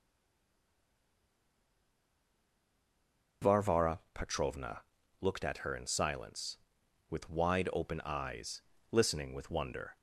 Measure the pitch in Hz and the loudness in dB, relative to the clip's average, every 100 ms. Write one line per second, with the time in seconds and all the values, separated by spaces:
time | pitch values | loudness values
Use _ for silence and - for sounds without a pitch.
0 | _ _ _ _ _ _ _ _ _ _ | _ _ _ _ _ _ _ _ _ _
1 | _ _ _ _ _ _ _ _ _ _ | _ _ _ _ _ _ _ _ _ _
2 | _ _ _ _ _ _ _ _ _ _ | _ _ _ _ _ _ _ _ _ _
3 | _ _ _ _ 101 104 101 85 82 80 | _ _ _ _ 6 6 6 4 4 0
4 | _ - - - 71 67 60 52 _ _ | _ -10 -4 0 0 0 -8 -10 _ _
5 | _ _ 95 - 76 71 - 62 - - | _ _ 0 0 -4 -4 -6 -6 -4 0
6 | 80 67 53 - - - _ _ _ _ | 0 -2 -8 -10 -10 -10 _ _ _ _
7 | _ 80 - 80 85 92 92 85 85 80 | _ -8 -4 2 4 4 2 -2 -2 -4
8 | 76 73 67 58 - - _ _ _ 113 | -4 -4 -4 -8 -10 -12 _ _ _ 4
9 | 110 78 67 67 - 80 67 - - - | 4 0 -4 -8 -4 -2 -2 -6 -10 -12